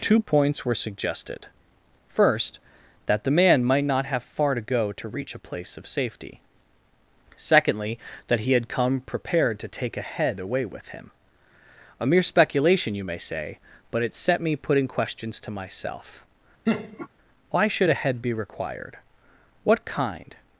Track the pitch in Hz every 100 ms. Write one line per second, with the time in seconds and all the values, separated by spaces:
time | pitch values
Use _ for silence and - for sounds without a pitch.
0 | - 220 - 151 143 147 123 117 113 98
1 | 90 82 - - - _ _ _ _ _
2 | _ - 185 113 - - _ - - _
3 | - 107 135 156 185 143 123 139 143 135
4 | 131 127 - - 147 123 107 123 107 101
5 | 110 101 - - - 90 90 - - -
6 | 123 - - - _ _ _ _ _ _
7 | _ _ _ - - 151 - 107 107 117
8 | - - - 117 113 127 120 - 127 131
9 | - 123 - 170 131 107 107 - 120 110
10 | - - 151 95 95 127 110 62 - -
11 | - _ _ _ _ _ - - - _
12 | 123 180 180 - 156 143 151 185 - 101
13 | 92 87 - 80 78 - - - _ 117
14 | 117 - - 175 165 151 - 139 131 -
15 | 110 - 113 - - 101 95 - - -
16 | - - _ _ _ _ - - - -
17 | - _ _ _ _ 170 208 - 180 139
18 | 139 123 120 110 104 - 80 64 - -
19 | _ _ _ _ _ _ - 220 - -
20 | 123 85 - - _